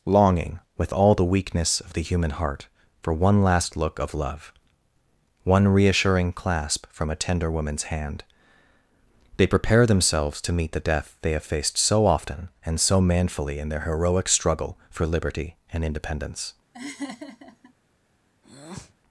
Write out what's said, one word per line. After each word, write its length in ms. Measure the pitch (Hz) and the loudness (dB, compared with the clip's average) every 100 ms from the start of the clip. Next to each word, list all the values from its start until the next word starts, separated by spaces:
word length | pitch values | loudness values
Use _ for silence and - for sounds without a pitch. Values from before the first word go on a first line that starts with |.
| - | 4
Longing, 500 | 101 98 87 73 82 _ - | 4 6 2 -4 -12 _ -6
with 120 | 87 | -4
all 220 | 80 101 | 4 4
the 100 | 101 | 4
weakness 560 | 87 95 - 85 82 - | 2 0 0 -2 -2 -4
of 140 | - | -4
the 80 | 87 | -8
human 300 | 82 90 82 | -2 -2 -2
heart, 360 | 76 76 69 - _ _ _ | -2 -6 -6 -16 _ _ _
for 100 | - | -4
one 300 | 80 95 101 | 0 4 4
last 340 | 95 87 - - | 4 2 0 -4
look 220 | 78 - | -6 -4
of 160 | 73 | -6
love, 360 | 76 69 65 - _ _ _ _ _ _ _ _ _ | -4 -6 -8 -18 _ _ _ _ _ _ _ _ _
one 240 | - 95 101 | 2 4 6
reassuring 640 | 98 98 92 98 92 90 | 6 4 4 2 2 0
clasp 560 | - 95 82 73 - - | -4 -4 -4 -4 -6 -8
from 220 | - 78 | -8 -6
a 40 | |
tender 360 | 80 - 87 82 | -4 -2 -2 -2
woman's 320 | 80 76 73 | -4 -4 -6
hand, 400 | - 80 73 67 - _ _ _ _ _ _ _ _ _ _ - | -8 -6 -8 -10 -16 _ _ _ _ _ _ _ _ _ _ 0
they 80 | |
prepare 400 | 92 98 - 110 | 2 2 4 4
themselves 560 | 120 98 - 80 73 - | 6 4 2 0 -2 -6
to 120 | - | -4
meet 180 | 85 80 | -2 -2
the 80 | - | -4
death 360 | 82 78 - _ | -2 -2 -4 _
they 120 | 82 | -4
have 100 | 78 | -4
faced 340 | - 78 - - | -4 -4 -4 -2
so 300 | - 107 104 | 0 4 4
often 420 | 76 - 71 85 _ | 2 -2 -12 -14 _
and 140 | - 82 | -6 -2
so 200 | - 95 | 2 4
manfully 600 | 92 87 90 - 71 71 | 4 2 0 -2 -6 -6
in 100 | 76 | -6
their 120 | 76 | -6
heroic 460 | 80 80 87 92 - | -4 -2 0 0 0
struggle 520 | - 85 78 - - _ | 0 0 -2 -6 -10 _
for 160 | - | -6
liberty 500 | 80 82 73 - 76 _ _ | -2 -2 -4 -6 -10 _ _
and 120 | 82 | -6
independence. 720 | 80 76 - 76 71 - - _ _ 240 285 - 269 - 285 - 277 _ 247 _ _ _ _ _ _ _ _ 135 151 190 - _ _ | -4 -6 -8 -8 -8 -10 -14 _ _ -14 -14 -12 -12 -12 -18 -20 -20 _ -20 _ _ _ _ _ _ _ _ -20 -18 -18 -20 _ _